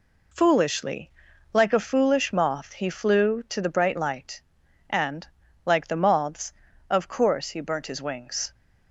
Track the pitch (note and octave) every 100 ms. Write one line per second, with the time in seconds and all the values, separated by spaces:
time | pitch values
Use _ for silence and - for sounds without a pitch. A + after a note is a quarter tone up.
0 | _ _ _ - E4+ C4+ D3+ - C#3+ -
1 | - _ - - _ A3 A3 A3+ - C4
2 | C4+ C#4 - F3+ D#3 C#3 - - F#3 -
3 | G#3 G3+ G#3 A3+ - - F3+ F3+ F3+ F3+
4 | D3+ B2+ - - _ _ _ _ _ F#3+
5 | C#3+ D3+ - _ _ _ - E3 - E3
6 | F#3+ E3 D3 D#3+ - _ _ _ _ F#3+
7 | - - A#3 C#3+ - E3 D3+ D#3 D3+ C3
8 | C#3+ B2+ B2 - - _ _ _ _